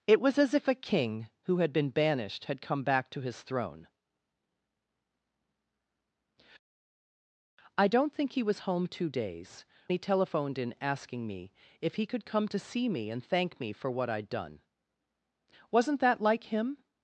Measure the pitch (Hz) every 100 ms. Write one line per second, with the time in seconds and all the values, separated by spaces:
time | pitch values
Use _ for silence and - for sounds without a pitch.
0 | - 214 247 277 285 285 - 254 - 185
1 | 117 110 113 _ - 180 165 151 143 151
2 | 151 139 101 - - 135 - 143 131 131
3 | - 147 127 113 - 131 101 76 85 _
4 | _ _ _ _ _ _ _ _ _ _
5 | _ _ _ _ _ _ _ _ _ _
6 | _ _ _ _ - - _ _ _ _
7 | _ _ _ _ _ _ - - 196 233
8 | 294 - 277 262 208 202 - 180 180 -
9 | 170 131 104 85 90 - - _ - 180
10 | - 190 185 160 143 131 120 - 143 139
11 | - 123 113 95 90 _ - _ 165 -
12 | 220 247 - 214 208 202 - 240 247 151
13 | 107 120 - 180 180 - 113 104 135 123
14 | 120 107 104 117 80 76 _ _ _ _
15 | _ _ _ _ _ - _ 226 247 285
16 | 247 233 214 226 - 214 240 285 _ _